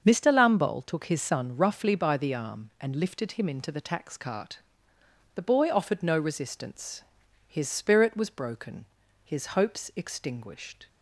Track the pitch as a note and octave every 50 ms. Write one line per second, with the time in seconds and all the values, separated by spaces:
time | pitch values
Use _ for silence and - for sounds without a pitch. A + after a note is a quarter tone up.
0 | _ G#3+ A#3 - - D4+ C#4 C4+ A#3+ A#3 A3+ F#3+ D3+ C3 A2 B2 - - - E3
1 | - - E3+ D3 - - E3+ C3+ B2 B2 B2 C3 F3+ G3+ G3 - - G#3+ G#3 E3+
2 | F3+ D#3 D3 C3+ D3 C#3 C3 A#2+ A2+ A2 A2 A2 A2 A2 _ _ - C3+ C3+ D3
3 | F3 F#3 - - A3 G3+ - - G#3 E3+ C3+ C3+ B2 - C#3+ D3 - - F3 -
4 | - - - - - C3 A2+ G#2 E2+ - - - _ _ _ _ _ _ _ _
5 | _ _ _ _ _ _ _ - F3+ - B3 C4+ D4+ E4+ - G3+ - - G#3 -
6 | F3 E3 D#3+ D#3+ D3+ D#3 D3+ - C#3 - - _ - - - - - - - -
7 | _ _ _ _ _ _ _ _ _ _ - D#3+ C#3+ - - - - - G#3 G#3+
8 | A3+ A3+ - G#3+ A3 - _ - C3 A#2+ A#2 - - - - - A2+ _ _ _
9 | _ _ _ _ _ _ D#3 C#3+ - - - F#3+ G3 A3+ - - - - _ G3
10 | E3 - - - - D3 B2 A#2+ A2+ G#2 - - - - - _ - _ _ _